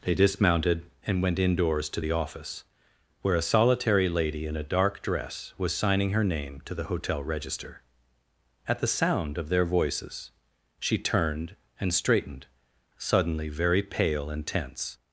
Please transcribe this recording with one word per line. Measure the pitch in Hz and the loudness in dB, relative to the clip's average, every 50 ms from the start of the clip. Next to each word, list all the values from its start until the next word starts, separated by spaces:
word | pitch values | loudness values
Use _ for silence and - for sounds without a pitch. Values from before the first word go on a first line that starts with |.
They | - 92 87 | 0 0 4
dismounted | 92 98 98 - - 101 90 85 82 78 87 85 82 - - _ _ - | 4 4 4 4 4 4 4 4 4 2 2 0 0 -4 -14 _ _ -4
and | - 98 92 | -2 0 0
went | 92 92 87 | 0 0 2
indoors | 92 92 92 90 85 87 82 78 76 76 - | 2 2 2 2 2 2 0 0 0 -2 -4
to | - - | -6 -4
the | 78 78 | -2 0
office, | 82 82 78 80 - 78 73 - - - - _ _ _ _ _ _ _ _ _ _ _ | 0 0 -2 -4 -6 -12 -12 -12 -14 -14 -16 _ _ _ _ _ _ _ _ _ _ _
where | - 101 90 | 0 2 2
a | 85 | 2
solitary | 82 - - 107 113 123 127 120 - 113 104 98 92 | 2 4 4 4 6 4 2 2 2 2 2 4 2
lady | 90 85 85 82 78 76 76 78 | 2 2 0 0 0 -2 -4 -4
in | 78 76 | -4 -4
a | 78 76 | -4 -4
dark | - 90 92 95 101 - - | -2 0 2 2 2 0 -4
dress | - 101 90 73 - - - - - - - | -4 -4 -4 -4 -4 -8 -10 -12 -14 -14 -6
was | - 92 85 - | -4 -2 -2 -2
signing | - - 101 98 98 98 98 | 0 0 2 2 2 2 0
her | 98 110 107 | 0 0 2
name | 95 82 76 71 69 69 69 - | 2 0 -2 -4 -6 -10 -12 -10
to | - 90 | -8 -6
the | 80 78 | -6 -4
hotel | - 92 80 - - 82 73 69 | -4 -4 -4 -2 -4 -4 -2 -2
register. | 76 78 76 - 69 - - - - - - _ _ _ _ _ _ _ _ _ _ _ _ _ _ _ _ _ | -4 -4 -4 -4 -6 -8 -10 -10 -14 -14 -18 _ _ _ _ _ _ _ _ _ _ _ _ _ _ _ _ _
At | - 120 - | -4 -2 0
the | - | 0
sound | 110 - - 165 180 160 101 80 76 73 | -2 0 0 0 0 2 0 0 -2 -2
of | 87 82 76 | -4 -2 2
their | 87 90 90 | 2 2 4
voices | 85 87 87 80 71 - - - - - - - - _ _ _ _ _ _ _ _ _ _ | 4 4 2 2 2 -2 -6 -8 -10 -12 -14 -16 -16 _ _ _ _ _ _ _ _ _ _
she | - - 117 | -2 0 0
turned | 95 - - - 101 85 78 76 78 82 85 - _ _ _ _ - | 0 0 2 2 2 2 2 0 -2 -6 -8 -10 _ _ _ _ -4
and | 101 92 85 | -2 0 0
straightened, | - - - 120 104 - - 69 65 - _ _ _ _ _ _ _ _ _ _ | 0 2 2 2 2 2 -4 -12 -12 -14 _ _ _ _ _ _ _ _ _ _
suddenly | _ - - - 98 87 85 80 78 78 78 | _ -2 2 2 4 4 2 0 -2 -2 -4
very | 73 76 87 87 87 98 98 | -2 0 2 2 2 2 0
pale | - - - 98 82 76 73 71 76 | -2 -2 0 2 2 2 -2 -2 -4
and | 76 76 73 | -6 -6 -6
tense. | - - 90 71 67 67 - - - - _ _ _ | -4 -4 -4 -4 -4 -10 -10 -10 -10 -12 _ _ _